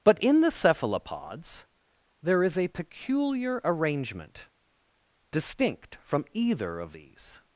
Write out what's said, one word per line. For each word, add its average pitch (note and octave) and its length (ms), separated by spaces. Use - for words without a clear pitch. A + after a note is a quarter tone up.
But G#3 160
in C#4+ 220
the D#4+ 100
Cephalopods - 1120
there F3+ 200
is F3+ 140
a F3+ 100
peculiar B3+ 960
arrangement, D3 840
distinct - 720
from - 320
either C3 460
of E2 160
these. - 480